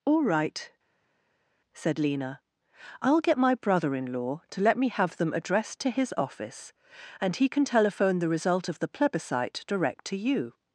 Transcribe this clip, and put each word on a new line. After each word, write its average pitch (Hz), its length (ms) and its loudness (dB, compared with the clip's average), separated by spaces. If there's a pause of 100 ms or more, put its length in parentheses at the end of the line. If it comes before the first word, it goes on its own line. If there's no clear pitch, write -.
"All 311 200 4
right," 160 480 0 (1000)
said 156 240 -2
Lena, 139 440 -2 (600)
"I'll 302 200 4
get 311 180 2
my 254 160 4
brother 165 400 2
in 131 160 -4
law 127 400 -4
to 185 100 -8
let 208 160 4
me 254 120 0
have 185 280 0
them - 160 0
addressed 180 460 -2
to 262 120 -2
his 254 260 -2
office, - 560 -8 (480)
and 185 160 -2
he 269 100 2
can 285 160 0
telephone 208 560 2
the 170 100 0
result 175 400 0
of 170 120 -6
the 160 80 -2
plebiscite - 800 -2
direct 175 380 -2
to - 120 -6
you." 202 380 -4 (200)